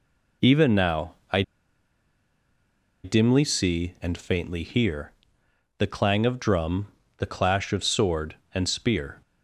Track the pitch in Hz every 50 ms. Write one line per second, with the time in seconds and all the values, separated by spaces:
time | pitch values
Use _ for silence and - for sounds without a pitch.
0 | _ _ _ _ _ _ _ _ - 123 139 151 160 127 107 101 92 85 82 78
1 | 80 85 - _ _ _ - 98 98 _ _ _ _ _ _ _ _ _ _ _
2 | _ _ _ _ _ _ _ _ _ _ _ _ _ _ _ _ _ _ _ _
3 | - 92 - 110 110 120 127 139 151 - - - 101 90 85 85 87 87 - _
4 | - 87 85 - - - 95 87 - - 87 85 85 - - 123 120 98 76 73
5 | 71 - _ _ _ _ _ _ _ _ _ _ _ _ _ _ 104 98 - -
6 | 110 101 101 104 113 123 127 127 - 113 98 85 80 82 90 95 101 - _ _
7 | _ _ _ _ - - - - 98 92 95 98 - - 104 95 - - - -
8 | 110 90 82 78 78 80 - _ _ _ _ 95 92 - - - _ 123 113 82
9 | 71 67 - - _ _ _ _